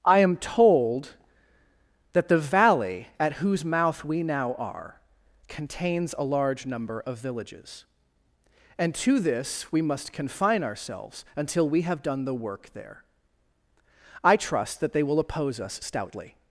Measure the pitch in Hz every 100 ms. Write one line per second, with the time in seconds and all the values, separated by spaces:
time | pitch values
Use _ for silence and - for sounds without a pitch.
0 | - 196 185 180 - - 233 156 117 123
1 | 143 - _ _ _ _ _ _ _ _
2 | _ 180 170 170 143 190 226 165 95 92
3 | 110 - 156 147 190 196 160 165 170 156
4 | 151 160 165 143 123 123 110 85 85 -
5 | _ _ _ _ _ - 147 - 180 170
6 | 170 - 139 143 139 131 135 120 110 113
7 | 135 120 131 120 104 - - - _ _
8 | _ _ _ _ _ _ _ - 170 -
9 | 247 269 165 120 139 - - 156 156 139
10 | - - 139 - 196 220 131 - - 101
11 | 107 - - - 147 170 156 160 170 165
12 | 143 135 131 127 113 98 - 104 107 -
13 | _ _ _ _ _ _ _ _ _ _
14 | - - - 214 - 123 - - 156 151
15 | 143 151 156 160 139 113 101 - - 123
16 | 92 101 87 _ _